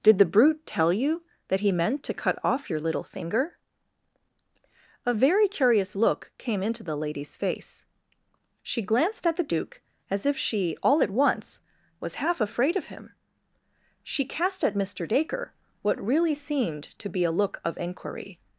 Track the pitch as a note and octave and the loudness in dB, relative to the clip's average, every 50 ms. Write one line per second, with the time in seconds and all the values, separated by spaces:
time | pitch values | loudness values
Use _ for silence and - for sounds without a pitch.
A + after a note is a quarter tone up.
0 | - F3 G#3 F#3 G3 D#3+ D#3+ G3+ C4 D#4 D#4 - _ - - G#3 D#3+ E3 F3+ G#3+ | 6 6 6 6 4 4 6 6 6 6 4 0 _ -6 0 2 2 2 2 2
1 | C4 D4 D#4+ E4+ _ _ _ _ _ - F#3 F#3+ G3+ G3+ F#3 E3+ E3+ G3+ C4 D4 | 0 0 -2 -2 _ _ _ _ _ -4 -2 0 2 0 2 2 0 0 -2 -4
2 | - - - - - G3 - - - E3+ A3 C#4+ - - D#3+ D#3 D3+ E3 D3+ D3+ | -4 -8 -8 -2 -2 -2 -2 0 0 0 0 0 -2 -4 -6 -2 -2 -2 -2 -2
3 | D#3+ - - - E3 E3+ F#3 A#3 C#4+ F4 _ _ _ _ _ _ _ _ _ _ | -6 -6 -10 -8 -6 -2 0 -2 -2 -2 _ _ _ _ _ _ _ _ _ _
4 | _ _ _ _ _ _ _ _ _ _ _ _ _ _ _ _ _ _ _ _ | _ _ _ _ _ _ _ _ _ _ _ _ _ _ _ _ _ _ _ _
5 | _ B3 A#3 G#3 B3 D4 F4+ G#4 G#4+ - - - C#4+ B3 A#3 G#3 F#3+ - - G3 | _ -2 2 4 4 4 6 4 2 2 2 2 2 4 4 4 2 0 0 2
6 | A3+ G3 D3 - - - _ - - B3 A3 F#3+ F#3 A3 A3+ - E3+ E3+ D3+ D3 | 2 2 2 0 -6 -20 _ -10 -4 -4 -2 0 0 -2 -4 -4 -4 -6 -4 -2
7 | D3+ D3+ D3+ D3 D3 - - - G3+ F#3+ - - - - - - - _ _ _ | -4 -4 -4 -6 -6 -8 -6 -4 -2 -2 -2 -4 -6 -10 -10 -12 -14 _ _ _
8 | _ _ _ _ _ _ _ _ _ _ _ _ _ - - A#3+ G3 F#3 A3 A#3+ | _ _ _ _ _ _ _ _ _ _ _ _ _ -4 -4 -4 0 0 2 2
9 | - G#4+ A4 - - E4+ E4 - D4+ - E3+ D#3+ D#3+ - - - _ _ _ _ | 2 0 -2 0 -2 0 0 0 -2 0 0 -2 -2 -4 -12 -20 _ _ _ _
10 | _ _ G3 G3 - C#4 C#4+ - - - - G#3 F#3 E3+ - - - G#3 C#4 E4 | _ _ -4 0 0 0 0 0 -2 -2 0 0 0 -2 -2 0 2 2 4 4
11 | C#4 F3+ F#3+ A3+ C#4+ A#3+ - - - - - - _ _ _ _ _ _ _ _ | 2 0 2 2 2 2 2 0 -6 -8 -8 -8 _ _ _ _ _ _ _ _
12 | - - - - B3+ D#4+ F4 - A3 G3+ - - B3 D#4 F4 F#4 - - F#3 - | -8 -6 -6 -2 -2 -2 0 0 -2 -2 0 0 0 0 0 -2 -4 -6 -14 -14
13 | F#3+ - _ _ _ _ _ _ _ _ _ _ _ _ _ _ _ _ _ _ | -14 -18 _ _ _ _ _ _ _ _ _ _ _ _ _ _ _ _ _ _
14 | _ - - - B3+ - - - E4 F#4+ - - D#4+ A3 G3+ G3+ G3 F#3 - - | _ -6 -4 -4 -4 -4 -2 -2 -2 -2 0 0 0 0 2 0 -2 -2 -4 -6
15 | F3 D3 - C#4 D#4+ - - - - - _ _ _ _ _ _ - G#3 - - | -4 0 0 0 0 0 -4 -6 -6 -10 _ _ _ _ _ _ -2 -2 -2 0
16 | G3 G#3 C4+ D#4+ E4+ E4 D4 C#4 - - D4 C#4+ A#3+ E3+ D3+ D3 C#3+ - - _ | 0 0 2 2 2 0 0 -2 -4 -4 -2 0 0 0 -2 -6 -10 -14 -14 _
17 | - - E3 F3+ F3 E3 E3 F3+ G#3 F#3+ - - - E3 D3+ - E3+ F3 F#3+ - | -8 -4 -2 0 0 2 2 2 0 0 -2 -4 -6 -6 -4 -4 -6 -6 -6 -8
18 | - - - - - - F3+ _ _ _ _ | -8 -8 -8 -8 -10 -12 -16 _ _ _ _